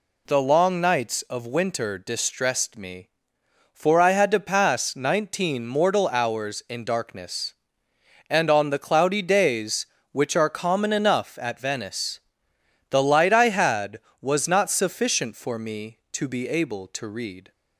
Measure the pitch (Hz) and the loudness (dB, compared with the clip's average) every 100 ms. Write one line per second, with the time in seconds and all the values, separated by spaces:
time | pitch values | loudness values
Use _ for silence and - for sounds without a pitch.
0 | _ _ - 143 131 156 185 175 175 165 | _ _ 0 0 4 4 4 2 2 0
1 | 117 - - 127 117 143 185 - 110 95 | -2 -8 -6 -8 -4 -2 -2 -2 -6 -6
2 | 95 117 - - 127 127 - 107 95 90 | -6 -4 -4 -2 -2 -2 -6 -8 -14 -14
3 | - _ _ _ _ _ _ _ 151 165 | -18 _ _ _ _ _ _ _ 2 4
4 | 180 196 202 202 - 196 190 127 - 139 | 4 4 2 2 0 2 2 0 -4 -4
5 | 131 190 208 - 180 131 117 139 185 202 | -2 -2 -4 -4 -4 -2 -4 0 2 2
6 | 185 123 120 110 104 104 _ 120 110 117 | 0 0 0 -2 -6 -10 _ -10 -4 -4
7 | 110 98 90 - - _ _ _ _ _ | -4 -14 -12 -10 -10 _ _ _ _ _
8 | _ _ _ 156 160 151 147 139 - 160 | _ _ _ 0 4 4 4 -4 2 4
9 | 180 208 175 202 170 113 107 - - _ | 4 0 2 2 4 0 -4 -8 -8 _
10 | _ 135 147 175 156 - 180 190 208 214 | _ -2 0 2 0 0 -2 0 0 2
11 | 208 143 - - 120 117 131 139 95 - | 2 2 -2 -10 -10 -6 -6 -4 -6 -8
12 | - - _ _ _ _ _ _ _ 135 | -8 -10 _ _ _ _ _ _ _ 2
13 | 139 147 175 226 240 196 165 107 101 104 | 4 4 6 4 4 2 0 0 -6 -12
14 | _ _ 127 147 160 185 180 - 185 - | _ _ -2 -2 2 0 2 0 -2 0
15 | 240 - 123 104 - 113 113 107 110 117 | -2 0 -4 -8 -8 -8 -6 -8 -10 _
16 | _ - 143 123 120 156 151 101 95 - | _ -8 -6 -4 -4 -2 -4 -6 -10 -12
17 | 110 110 113 92 95 _ _ | -10 -8 -8 -10 -20 _ _